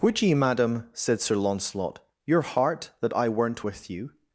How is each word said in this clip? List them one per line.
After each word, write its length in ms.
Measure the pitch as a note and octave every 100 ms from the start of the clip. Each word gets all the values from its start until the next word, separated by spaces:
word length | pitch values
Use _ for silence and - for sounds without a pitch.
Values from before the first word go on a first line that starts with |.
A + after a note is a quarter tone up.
Would 180 | G#3+ A3+
ye, 100 | G3+
madam, 560 | D3 C3+ B2 A#2+ A#2 A2+
said 280 | - - A2+
Sir 140 | -
Launcelot, 640 | G#2 G2+ G2 - G2+ F2+ - _ _ -
your 140 | E3
heart 520 | - - C#3 E3 - _
that 120 | A#2 G#2
I 120 | A#2+
weren't 380 | A2 A#2 A#2
with 260 | G#2 F#2 -
you? 220 | F2+ C3 _ _